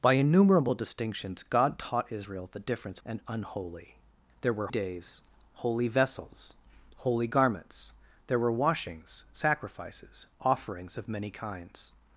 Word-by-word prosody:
By 125 +1 +8
innumerable 155 0 +7
distinctions 105 -7 -5
God - - +4
taught - - -2
Israel 100 -3 -8
the 105 - -10
difference 105 -2 -5
and 115 -4 -7
unholy. 95 -6 -8 0.5
There 120 - +2
were 105 -1 -3
days, 90 -3 -5 0.3
holy 120 0 0
vessels, 130 +3 0 0.4
holy 120 -2 0
garments. 115 - +2 0.3
There 125 -2 +2
were 120 0 +3
washings, 115 - -1
sacrifices, - - -2 0.2
offerings 90 0 -1
of - - -8
many 105 -2 -5
kinds. 95 -4 -8
110 Hz, 125 wpm, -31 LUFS, 95-125 Hz, 0.5 s, By